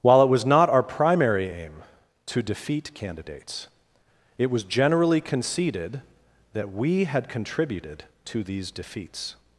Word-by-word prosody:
While 130 +2 +9
it 135 - +4
was 130 -1 +3
not 150 +6 +7
our 130 -1 +5
primary 130 - +2
aim 80 -3 -13 0.4
to 120 - -1
defeat 145 +7 -6
candidates 90 -7 -11 0.7
it 125 +1 +2
was 120 -3 -1
generally 160 - +3
conceded 150 0 -3 0.5
that 105 -2 -6
we 155 - 0
had 145 -9 -2
contributed 105 - -6 0.2
to 115 - -6
these 95 -2 -7
defeats. - - -10
125 Hz, 130 wpm, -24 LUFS, 100-150 Hz, 0.7 s, While